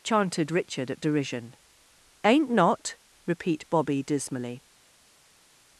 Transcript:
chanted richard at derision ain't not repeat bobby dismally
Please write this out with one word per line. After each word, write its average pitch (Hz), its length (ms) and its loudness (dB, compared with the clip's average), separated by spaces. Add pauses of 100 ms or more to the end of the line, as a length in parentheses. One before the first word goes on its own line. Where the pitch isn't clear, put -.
chanted 185 480 0
richard 139 400 -4
at 127 100 -8
derision 135 560 -4 (680)
ain't 254 260 4
not 214 460 2 (300)
repeat 165 440 -2
bobby 143 340 0
dismally 127 580 -6 (1160)